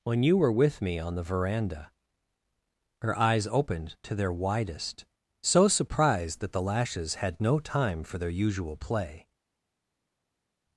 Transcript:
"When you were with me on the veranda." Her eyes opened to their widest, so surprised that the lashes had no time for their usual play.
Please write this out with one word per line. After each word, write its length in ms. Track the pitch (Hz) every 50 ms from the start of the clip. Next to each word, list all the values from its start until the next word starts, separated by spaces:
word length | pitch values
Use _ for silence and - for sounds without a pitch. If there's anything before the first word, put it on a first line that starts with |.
| _
"When 200 | 120 117 120 127
you 120 | 151 185
were 160 | 196 160 123
with 300 | 110 113 143 151 - -
me 160 | 104 90 87
on 160 | 85 80 85 87
the 80 | 90
veranda." 680 | 85 82 92 92 92 95 104 113 110 95 78 73 73 - _ _ _ _ _ _ _ _ _ _ _ _ _ _ _ _ _ _ _ _ _ _ -
Her 120 | 110 -
eyes 300 | 107 113 113 113 113 101
opened 520 | 104 110 131 147 - 92 80 82 78 - _
to 140 | - - 110
their 180 | 101 101 92 87
widest, 720 | 87 92 95 101 117 113 92 80 - - - - - - _ _ _ _ _ _ _ -
so 240 | - - 175 196
surprised 720 | 208 - - 147 - - - 156 147 113 90 85 82 - -
that 140 | 104 92 -
the 80 | 95
lashes 540 | 92 95 104 117 123 - - 95 82 76 -
had 240 | - - 95 85 -
no 200 | 107 113 143 156
time 440 | 151 - - 143 131 107 87 80 -
for 140 | - -
their 120 | 87 87 85
usual 480 | 85 92 104 107 98 95 87 78 78
play. 500 | - - - 117 107 92 76 78 80 - _ _ _ _ _ _ _ _ _ _ _ _ _ _ _ _ _ _ _ _ _ _ _ _ _ _ _ _ _ _